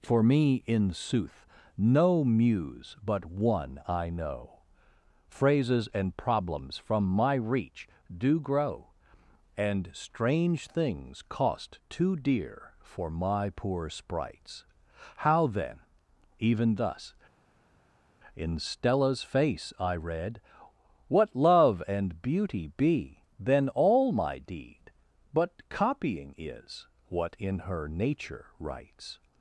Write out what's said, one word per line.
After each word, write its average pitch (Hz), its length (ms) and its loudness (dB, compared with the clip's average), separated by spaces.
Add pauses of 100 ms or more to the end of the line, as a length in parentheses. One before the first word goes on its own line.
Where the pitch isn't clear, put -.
For 117 220 2
me 135 420 6
in 104 280 2
sooth, - 520 -4 (320)
no 151 460 4
Muse 110 800 2
but 101 200 -2
one 85 640 -2
I 85 220 -2
know: 76 540 -8 (640)
Phrases 127 680 2
and 95 240 -2
problems 87 640 -2
from 107 240 0
my 110 320 2
reach 117 520 -2 (240)
do 123 280 2
grow, 139 540 -4 (640)
And 101 380 -2
strange 160 720 0
things 87 560 -4
cost - 640 -4
too 185 280 -2
dear 123 680 -4
for 85 300 -8
my 98 400 0
poor 87 400 -6
sprites. - 760 -10 (520)
How 160 280 2
then? 95 360 -4 (580)
Even 113 340 4
thus: 101 400 -4 (1200)
in 82 240 -4
Stella's 131 640 0
face - 560 -2
I 90 160 0
read 85 440 -6 (680)
What 202 260 2
love 143 540 6
and 98 340 -2
beauty 127 460 -2
be, 127 560 -2 (120)
then 135 320 2
all 226 440 2
my 73 280 -2
deed - 520 -14 (400)
But 165 380 -2
copying 117 680 -2
is, - 500 -14 (200)
what 85 320 -4
in 95 220 -4
her 82 280 -6
Nature 85 600 -6 (120)
writes. 67 600 -12 (200)